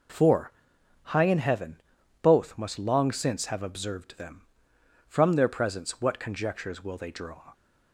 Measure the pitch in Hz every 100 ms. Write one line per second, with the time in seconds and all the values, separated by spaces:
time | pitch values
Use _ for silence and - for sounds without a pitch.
0 | _ - 160 95 - _ _ _ _ _
1 | - 151 180 180 139 113 82 80 _ _
2 | _ _ 160 156 - - 107 - 104 135
3 | 139 - 139 104 - 101 98 92 101 92
4 | - - 82 78 _ _ _ _ _ _
5 | _ - 165 160 123 - 113 95 85 -
6 | 123 - 113 95 107 - 101 87 95 90
7 | 87 - 85 80 - - _ _ _